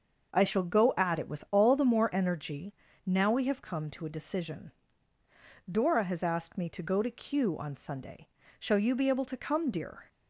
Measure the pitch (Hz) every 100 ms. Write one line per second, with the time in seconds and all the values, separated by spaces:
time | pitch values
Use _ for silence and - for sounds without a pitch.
0 | _ _ _ 180 196 196 180 214 233 -
1 | 185 160 - 147 - 202 220 269 269 226
2 | 220 196 180 170 - 143 190 _ _ _
3 | - 185 202 247 247 - - 165 151 -
4 | 160 156 - 190 160 151 - _ _ _
5 | _ _ _ _ - - - 190 277 285
6 | 180 175 175 170 - - 170 - 165 190
7 | 233 - - 285 233 156 147 139 - 135
8 | 98 - - _ _ _ - 208 226 254
9 | 269 262 262 254 - 302 320 175 - -
10 | - _